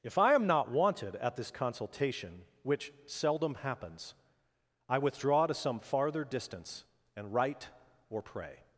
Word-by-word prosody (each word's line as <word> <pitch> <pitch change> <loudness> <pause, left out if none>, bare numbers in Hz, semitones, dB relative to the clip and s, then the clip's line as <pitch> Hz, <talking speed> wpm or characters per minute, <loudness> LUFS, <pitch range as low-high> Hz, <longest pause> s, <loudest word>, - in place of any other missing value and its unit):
If - - -10
I - - +8
am 265 -8 +6
not 155 -5 +4
wanted 180 - +2
at 120 - -2
this - - -7
consultation, 120 -7 -4 0.2
which 145 +1 -1
seldom 150 +1 0
happens, 120 - -8 0.7
I 130 - +4
withdraw 140 +2 +3
to 155 - 0
some 140 -6 -2
farther 140 +7 0
distance 125 - -8 0.3
and 105 0 -11
write 125 +1 0 0.4
or 110 -2 -5
pray. - - -12
135 Hz, 145 wpm, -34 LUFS, 115-150 Hz, 0.7 s, I